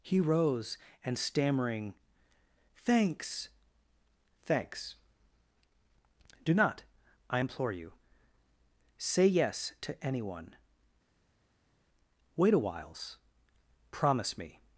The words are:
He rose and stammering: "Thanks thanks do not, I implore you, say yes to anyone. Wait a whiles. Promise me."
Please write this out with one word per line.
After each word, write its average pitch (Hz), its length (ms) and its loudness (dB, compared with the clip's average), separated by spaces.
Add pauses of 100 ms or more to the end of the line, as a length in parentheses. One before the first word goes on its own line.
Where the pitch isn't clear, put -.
He 185 180 2
rose 156 580 2 (260)
and 123 140 -2
stammering: 123 760 0 (800)
"Thanks - 760 0 (920)
thanks - 520 -4 (1500)
do 160 100 4
not, 196 300 2 (460)
I 127 100 2
implore 127 360 -2
you, 82 200 -12 (1040)
say - 300 2
yes 160 540 0
to - 220 -10
anyone. 104 520 -6 (1800)
Wait 202 180 6
a 165 40 6
whiles. 85 600 -6 (720)
Promise 131 480 0
me." 82 220 -12 (160)